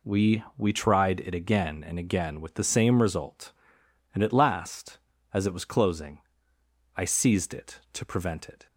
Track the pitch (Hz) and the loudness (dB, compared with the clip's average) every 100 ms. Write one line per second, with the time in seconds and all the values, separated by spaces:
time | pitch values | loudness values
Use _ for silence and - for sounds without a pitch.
0 | - 101 107 110 - - 107 104 - 95 | 0 2 4 2 -2 -4 -2 0 2 4
1 | 95 92 - 87 90 107 82 76 80 85 | 4 0 -4 -8 0 0 0 -6 -8 -8
2 | 87 - - - 80 - 98 120 117 123 | -2 -2 -2 -8 -10 -6 0 4 4 6
3 | 110 90 69 _ - _ _ _ _ _ | 4 0 -6 _ -20 _ _ _ _ _
4 | _ 95 107 127 143 87 - - - - | _ -2 2 4 2 0 -8 -16 -18 -20
5 | _ _ _ 101 95 87 - - 101 80 | _ _ _ -2 -2 -6 -2 2 2 0
6 | 73 78 _ _ _ _ _ _ _ - | -12 -18 _ _ _ _ _ _ _ -6
7 | 95 - 131 101 - - - - _ - | -4 0 2 2 0 -10 -14 -20 _ -14
8 | - 98 87 82 - - _ | -6 -4 -4 -6 -12 -20 _